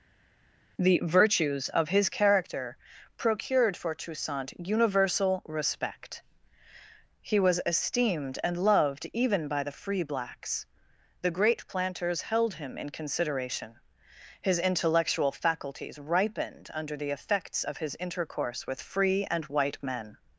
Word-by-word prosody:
The 185 -1 +5
virtues 165 -6 +4
of 160 -2 +1
his 200 +1 +4
character 205 -7 +2 0.4
procured 230 -1 +2
for 165 -2 -4
Toussaint 145 -4 -5
universal 195 -2 +2
respect. 155 -1 -3 1.0
He 210 - +1
was 180 -2 +4
esteemed 170 - +1
and 175 0 0
loved 175 -8 +3
even 215 -10 +1
by 145 0 -1
the 145 - -5
free 195 +4 -3
blacks. 135 -5 -5 0.5
The 180 - +1
great 210 +7 +2
planters 180 -2 -2
held 225 -2 +1
him 145 -5 -9
in - - -6
consideration. 140 -7 -3 0.6
His 185 -2 +2
intellectual 165 -5 +2
faculties 150 -3 -3
ripened 180 +9 -1
under 155 -1 -5
the 145 0 -4
effects 185 +7 -1
of 150 - -5
his 155 -4 -4
intercourse 175 -8 -4
with 130 - -4
free 195 0 +1
and 165 -2 -2
white 140 0 -1
men. 125 -6 -6
170 Hz, 125 wpm, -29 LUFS, 145-195 Hz, 1.0 s, The